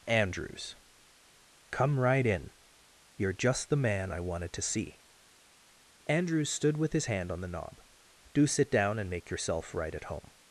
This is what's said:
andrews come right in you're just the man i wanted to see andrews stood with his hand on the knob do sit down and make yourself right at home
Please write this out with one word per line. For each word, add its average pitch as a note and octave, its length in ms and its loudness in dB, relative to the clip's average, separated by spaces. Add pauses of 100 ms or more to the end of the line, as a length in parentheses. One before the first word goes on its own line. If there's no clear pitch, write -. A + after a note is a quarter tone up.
andrews G2+ 680 0 (920)
come C3+ 280 2
right B2+ 260 4
in G2+ 280 0 (640)
you're F#2+ 160 0
just - 360 0
the D3+ 60 2
man G2 380 0
i E2+ 80 -4
wanted F2 320 -6
to - 80 -8
see - 420 -6 (1040)
andrews D#3+ 420 2
stood D3+ 280 2
with D#3 160 0
his D#3 140 0
hand F#2 260 -2
on F2 100 -4
the F#2 60 -6
knob E2+ 340 -8 (540)
do C#3+ 100 8
sit - 260 2
down G#2 280 4
and F#2+ 100 -4
make F2 220 -6
yourself E2+ 420 -4
right D#2+ 220 -4
at D2+ 100 -8
home - 280 -10 (180)